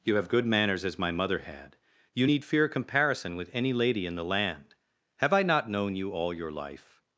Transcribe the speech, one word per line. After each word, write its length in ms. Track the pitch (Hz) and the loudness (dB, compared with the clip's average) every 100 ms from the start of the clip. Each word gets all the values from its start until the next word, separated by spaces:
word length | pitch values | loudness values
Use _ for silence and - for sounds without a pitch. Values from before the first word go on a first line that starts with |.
"You 120 | - | 2
have 140 | 104 90 | 0 4
good 160 | 120 | 2
manners 380 | 120 107 104 92 | 4 4 4 2
as 140 | 92 87 | -2 -2
my 140 | 87 | -2
mother 280 | 85 95 87 | 0 0 0
had. 380 | - 71 71 _ _ _ _ | -4 -16 -18 _ _ _ _
You 140 | 120 | 0
need 200 | 131 147 | 2 2
fear 240 | - 156 151 | 0 0 2
comparison 680 | 139 117 139 147 131 92 87 | 0 -2 0 0 -2 -4 -6
with 140 | 90 | -6
any 200 | 120 131 | -2 0
lady 340 | 120 120 107 90 | 2 0 0 -2
in 80 | |
the 100 | 85 | -4
land. 500 | 85 98 101 76 71 _ _ _ _ _ | -2 0 -2 -4 -16 _ _ _ _ _
Have 160 | 143 | 2
I 100 | 196 | 4
not 260 | 185 151 117 | 4 2 2
known 260 | 101 101 | -2 0
you 160 | 95 95 | -2 -4
all 220 | 85 85 | -2 -2
your 180 | 85 80 | -2 -6
life? 500 | 76 71 71 _ _ _ | -6 -10 -12 _ _ _